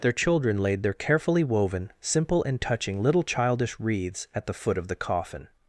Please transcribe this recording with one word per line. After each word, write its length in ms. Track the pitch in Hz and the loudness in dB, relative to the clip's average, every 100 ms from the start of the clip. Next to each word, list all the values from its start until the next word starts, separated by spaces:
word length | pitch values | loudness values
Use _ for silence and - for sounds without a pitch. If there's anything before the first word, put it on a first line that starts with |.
Their 100 | 123 | 2
children 460 | - - 170 123 101 | 2 2 2 2 2
laid 240 | 98 98 | 2 2
their 140 | 101 | -2
carefully 480 | - - 156 - 170 | -2 0 2 2 0
woven, 480 | 143 110 98 92 92 _ | 2 2 2 -2 -8 _
simple 420 | - 156 160 175 | -2 0 2 0
and 160 | - 131 | 0 -2
touching 440 | - 120 - 98 | -2 -2 -2 0
little 200 | 117 175 | 2 2
childish 560 | 160 - 123 123 120 - | 0 0 0 0 -2 -2
wreaths 500 | 110 104 90 92 - | -2 0 -2 -8 -8
at 120 | - - | -6 -6
the 80 | |
foot 240 | 95 - 95 | -4 -2 -2
of 100 | 90 | -4
the 80 | - | -6
coffin. 520 | - 90 - 73 69 _ | -2 -2 -2 -12 -16 _